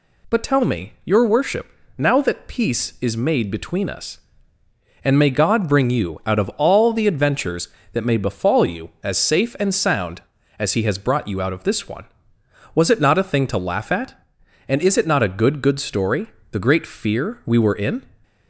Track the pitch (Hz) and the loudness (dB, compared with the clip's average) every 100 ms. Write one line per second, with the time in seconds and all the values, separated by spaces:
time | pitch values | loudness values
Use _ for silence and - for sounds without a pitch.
0 | _ _ - 226 - 277 208 87 95 - | _ _ -4 -4 0 0 2 -2 -8 -14
1 | - 202 233 233 277 - - _ - - | 0 2 4 2 0 -8 -10 _ -20 -2
2 | 151 262 269 - - - 202 117 - - | 2 2 2 -4 -8 -4 -2 -2 -6 -4
3 | 123 113 135 151 104 101 - 180 190 - | -4 -2 -2 -2 -2 -6 -6 -4 -4 -8
4 | - - _ _ _ _ _ _ _ _ | -14 -18 _ _ _ _ _ _ _ _
5 | 139 139 147 127 165 220 165 143 123 123 | 2 4 4 2 2 2 2 2 2 0
6 | 87 78 - 107 98 - 156 202 233 226 | -2 -4 0 0 0 0 4 4 4 2
7 | 208 151 143 139 92 87 - _ - 117 | 0 2 0 0 -4 -6 -10 _ -8 -4
8 | 113 113 98 - 190 254 127 85 82 _ | 0 0 -2 0 2 2 0 -2 -14 _
9 | 104 95 - 160 233 - 202 190 202 123 | -6 -4 0 0 0 -2 -4 -2 -2 -2
10 | 87 87 _ _ _ - 104 117 110 95 | -4 -10 _ _ _ -6 -2 0 0 -2
11 | 123 147 104 95 95 92 185 226 - - | -2 -2 -2 -4 -4 -2 -2 -4 -8 -16
12 | - _ _ _ _ _ - - 165 147 | -16 _ _ _ _ _ -4 0 2 4
13 | 139 160 190 139 131 104 90 90 - 196 | 4 2 0 -2 0 -2 -2 -6 -2 -4
14 | 254 _ _ _ _ _ - 139 180 196 | -4 _ _ _ _ _ -4 0 2 2
15 | 160 147 104 98 117 147 139 139 - 107 | 2 2 0 2 0 2 0 0 -4 -2
16 | 95 139 220 _ _ 104 104 160 - - | 0 -2 -6 _ _ -2 0 0 -2 -6
17 | 107 110 180 240 - 117 107 98 104 247 | -2 -2 -4 -8 0 2 2 0 -2 -4
18 | - _ _ _ | -10 _ _ _